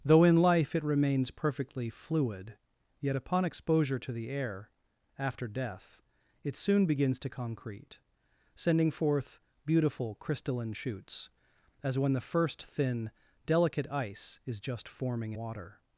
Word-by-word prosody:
Though 155 +3 +9
in 170 -1 +9
life 170 -3 +6
it 165 -2 +1
remains 140 -3 +3
perfectly 135 -5 -3
fluid, 115 -8 -3 0.4
yet, 140 -2 -1
upon 180 +7 +1
exposure 155 -5 +1
to 130 - -7
the 115 -1 -6
air, 120 -7 -5 0.5
after 135 -2 -3
death, 110 -4 -7 0.4
it 145 - -4
soon 200 -1 +5
begins 140 -4 +2
to 135 - -5
concrete; 115 -4 -9 0.6
sending 165 -1 +4
forth 145 -3 -1 0.3
beautiful 150 -8 +2
crystalline 125 -4 -3
shoots, 105 - -7 0.5
as 135 -1 -1
when 135 0 +3
the 130 - +1
first 165 -1 0
thin 120 -6 -2 0.3
delicate 160 -3 +2
ice 120 -8 -3
is 115 -5 -6
just 120 -1 -5
forming 120 -4 -4
water. 115 -1 -9
135 Hz, 135 wpm, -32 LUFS, 115-155 Hz, 0.6 s, Though